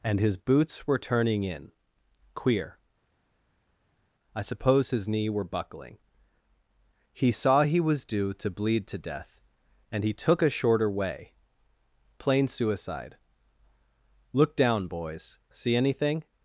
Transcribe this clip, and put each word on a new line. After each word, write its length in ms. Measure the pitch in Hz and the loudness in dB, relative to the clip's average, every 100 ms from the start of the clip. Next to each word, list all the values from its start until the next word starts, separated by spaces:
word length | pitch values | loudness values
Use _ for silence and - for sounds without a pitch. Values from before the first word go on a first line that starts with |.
And 160 | 113 101 | 0 2
his 180 | 107 92 | 2 0
boots 500 | - 135 165 - - | 2 2 2 -4 -4
were 120 | 131 | -4
turning 440 | - 120 113 107 | 0 0 2 0
in. 280 | 98 76 - _ _ _ _ _ _ | -2 -6 -12 _ _ _ _ _ _
Queer. 460 | - 131 104 - - _ _ _ _ _ _ _ _ _ _ _ _ _ _ _ | -4 0 0 -2 -14 _ _ _ _ _ _ _ _ _ _ _ _ _ _ _
I 60 | 110 | -10
suppose 500 | - - 131 135 135 | -8 -2 2 2 2
his 180 | 120 98 | -2 -2
knee 200 | 107 107 | -2 0
were 160 | 104 | -2
buckling. 540 | 90 90 - 78 67 - _ _ _ _ _ _ _ _ _ _ _ | -4 -6 -8 -14 -16 -20 _ _ _ _ _ _ _ _ _ _ _
He 180 | - 127 | 0 0
saw 320 | 110 135 139 | 2 4 4
he 180 | 147 170 | 4 2
was 240 | 156 147 | 2 -2
due 280 | - 104 98 | -2 -2 -2
to 140 | 98 104 | -2 -6
bleed 380 | 92 107 113 101 | -2 0 0 -2
to 100 | 95 | -10
death 420 | 78 71 - _ _ _ _ _ _ | -8 -12 -14 _ _ _ _ _ _
and 120 | 107 | -4
he 100 | 107 | -2
took 280 | 104 - 165 | 0 0 2
a 80 | 156 | 2
shorter 400 | - 120 113 107 | 2 2 2 2
way! 440 | 98 95 69 - _ _ _ _ _ _ _ _ _ | 0 -4 -6 -14 _ _ _ _ _ _ _ _ _
Plain 280 | - 135 135 | 0 2 2
suicide. 680 | - 113 101 - 78 60 - _ _ _ _ _ _ _ _ _ _ _ | 0 0 -2 -6 -10 -10 -18 _ _ _ _ _ _ _ _ _ _ _
Look 220 | 127 156 | 2 2
down, 320 | - 127 110 90 | 4 2 2 -2
boys! 520 | 85 82 78 - - _ | -6 -6 -8 -12 -18 _
See 260 | - 120 | -6 0
anything?" 480 | 120 135 131 147 156 - _ | 2 2 0 -2 -2 -6 _